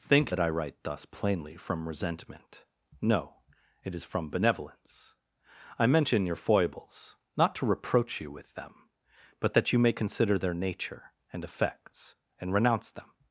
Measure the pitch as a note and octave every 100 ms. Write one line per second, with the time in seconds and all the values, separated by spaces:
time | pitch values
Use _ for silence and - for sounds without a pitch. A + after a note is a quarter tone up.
0 | - C#3+ D3 F2+ E2+ D#2+ D2+ _ - C#2+
1 | - - G2+ F#2 D2+ E2 - E2+ D#2+ D#2+
2 | F2+ E2 - D2 _ - _ _ _ -
3 | A2 G2+ - _ _ _ _ _ - F2
4 | - F2+ D#2 F2+ A2 F2 D2 - - -
5 | - _ _ _ _ - - - A#2 D#3+
6 | D3 A2+ F#2 E2+ - G#2 E2+ - - -
7 | - _ _ - - - A#2+ G2 - B2
8 | A#2 - D2+ C#2+ - - D2 - _ _
9 | _ _ - _ G#2+ B2 - A#2+ A#2+ A#2
10 | G#2 - A2 G2 F#2 F2 F#2+ F2+ - -
11 | - _ _ F2+ E2 - F#2 - - -
12 | - _ _ _ F#2 G2 A#2+ A2+ - -
13 | - _ _